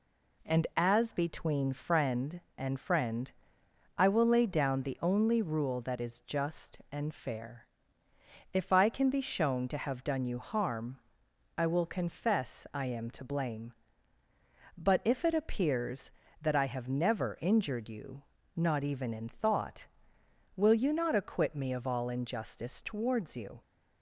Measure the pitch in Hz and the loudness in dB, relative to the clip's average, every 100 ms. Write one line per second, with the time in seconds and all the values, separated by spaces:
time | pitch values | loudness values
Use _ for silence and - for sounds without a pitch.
0 | _ _ _ _ - 160 160 - 180 214 | _ _ _ _ 2 2 2 2 4 4
1 | 233 - 170 - 160 143 135 131 - 165 | 2 0 -2 -2 -2 0 0 -2 0 2
2 | 139 123 139 175 _ - 131 135 - 170 | 2 0 -2 -6 _ -6 -4 -4 0 0
3 | 120 113 131 - _ _ _ _ _ - | 2 -2 -6 -12 _ _ _ _ _ 2
4 | 196 214 233 233 233 165 139 135 135 - | 4 6 4 4 4 2 2 0 -2 -2
5 | 170 202 220 233 175 156 139 123 120 123 | 0 2 4 2 2 0 0 -2 -2 -4
6 | 120 - - 147 143 - - - - 147 | -4 -6 -4 -2 -2 -4 -16 -18 -10 -4
7 | 147 - - 113 113 117 _ _ _ _ | -4 -4 -6 -6 -8 -16 _ _ _ _
8 | _ _ - - - 185 - 185 214 - | _ _ -20 -20 -2 -2 4 4 4 4
9 | 269 277 262 - 147 127 127 143 - 127 | 2 2 -4 0 0 2 -2 -4 -4 -4
10 | - 135 127 123 - 214 175 113 117 131 | -2 0 -2 -4 -4 -2 0 -2 -6 -10
11 | _ _ _ _ _ - 165 175 170 - | _ _ _ _ _ -2 2 2 0 -2
12 | 175 - 233 175 131 - - 143 131 117 | -4 -2 0 0 -2 -12 -8 -4 -4 -4
13 | 117 - 131 143 127 110 117 - _ _ | -6 -8 -6 -4 -2 -6 -10 -16 _ _
14 | _ _ _ _ _ _ - - 165 190 | _ _ _ _ _ _ -20 -2 2 4
15 | 214 254 330 320 - - 165 123 120 127 | 2 2 2 0 0 2 2 2 -2 -6
16 | - _ _ - 151 143 135 127 123 135 | -12 _ _ -4 0 2 0 -4 -2 0
17 | 175 214 120 - 170 220 170 123 110 110 | 2 2 -2 -2 2 2 2 -4 -6 -10
18 | - 139 _ _ _ - 170 147 143 135 | -10 -14 _ _ _ -2 0 2 0 -2
19 | 123 110 113 - 214 180 - - - _ | -4 -4 -8 -2 0 2 -2 -10 -18 _
20 | - _ _ _ _ - 208 226 269 311 | -20 _ _ _ _ 2 4 6 4 2
21 | 330 233 - - 151 147 131 127 127 123 | 2 0 0 0 0 0 -2 -2 -2 -2
22 | 123 123 123 117 113 - 123 - - 208 | 0 -2 -4 -6 -8 -8 -8 -8 -8 -4
23 | 233 247 160 123 101 113 _ _ _ _ | -2 -2 -4 -8 -10 -12 _ _ _ _